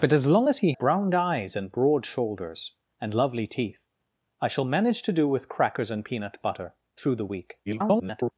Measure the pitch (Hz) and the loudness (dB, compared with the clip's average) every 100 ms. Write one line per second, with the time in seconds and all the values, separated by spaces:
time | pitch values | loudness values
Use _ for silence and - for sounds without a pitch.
0 | 143 151 131 190 277 262 180 135 127 180 | 4 4 6 4 4 2 0 2 2 2
1 | 196 180 180 147 95 104 95 - 135 147 | 2 2 2 -2 -2 -6 -4 0 2 2
2 | - - 113 98 85 82 - _ _ _ | 0 -4 -4 -4 -8 -10 -14 _ _ _
3 | 110 110 135 120 104 - 107 - _ _ | -4 0 0 -2 -4 -4 -6 -6 _ _
4 | _ _ _ _ 113 - 131 151 233 226 | _ _ _ _ -4 -2 0 0 0 0
5 | - 165 147 135 - - 117 - 110 107 | 0 2 2 0 -4 0 0 0 -4 -4
6 | - 120 104 - 104 92 87 _ _ - | -4 -6 -6 -6 -6 -6 -12 _ _ -6
7 | 143 117 98 98 - - 101 110 113 220 | -2 -2 -4 -6 -10 -12 -6 -4 2 0
8 | 190 214 127 | 0 -4 -4